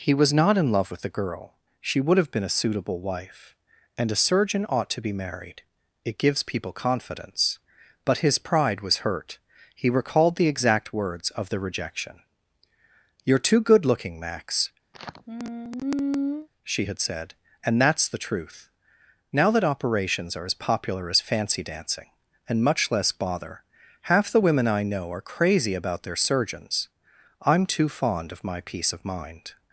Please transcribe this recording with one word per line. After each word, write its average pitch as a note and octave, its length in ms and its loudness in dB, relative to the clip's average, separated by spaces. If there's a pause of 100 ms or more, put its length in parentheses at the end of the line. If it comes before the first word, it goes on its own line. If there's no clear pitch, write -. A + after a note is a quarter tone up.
He C#3+ 140 4
was C#3 180 6
not F3 240 6
in D3+ 140 4
love G2 180 4
with F2 120 -10
the - 140 -6
girl, F2 380 -4 (260)
she - 220 0
would D#3+ 160 4
have E3+ 140 0
been G2+ 160 0
a - 100 -2
suitable G#2 440 -2
wife, F#2 540 -8 (400)
and A#2 160 -2
a - 120 0
surgeon G3 440 0
ought A#2+ 220 -2
to - 120 -6
be A2 120 -4
married; F2+ 480 -8 (420)
it A2+ 140 -6
gives C#3 240 2
people - 460 -6
confidence, - 720 -4 (440)
but B2+ 220 2
his C#3 140 4
pride B2+ 420 0
was F#2+ 240 -2
hurt. F#2 320 -4 (380)
He B2 160 2
recalled D#3 460 2
the E3+ 100 4
exact A#2+ 440 2
words F#2 380 -4
of G2+ 200 -6
the G#2 100 -2
rejection. - 640 -6 (1000)
"You're C3 220 2
too A3+ 140 6
good G#3+ 240 6
looking, G2+ 340 0
Max," - 520 -6 (1900)
she - 220 -4
had F#2+ 120 -8
said, E2 360 -8 (320)
"and A#2 120 2
that's C#3 300 4
the - 160 -8
truth. - 460 -8 (640)
Now E3 180 4
that A3 140 2
operations G#2 680 -2
are F2 120 -8
as - 140 -6
popular F#2+ 500 -2
as - 200 0
fancy G#2 320 -2
dancing, D#2+ 480 -10 (380)
and A#2 160 0
much D3 260 0
less G#2 220 0
bother, F2 540 -6 (380)
half G3 280 2
the G#3+ 140 6
women C#3+ 240 4
I G#2 160 2
know F#2+ 280 -4
are F2+ 200 -10
crazy E3 420 2
about F2 300 -4
their F2 180 -6
surgeons. G#2 680 -2 (540)
I'm F3 240 4
too D#3 220 0
fond F2+ 420 -2
of - 140 -12
my F2+ 160 -4
peace - 320 -6
of F2 120 -14
mind." E2 520 -10 (160)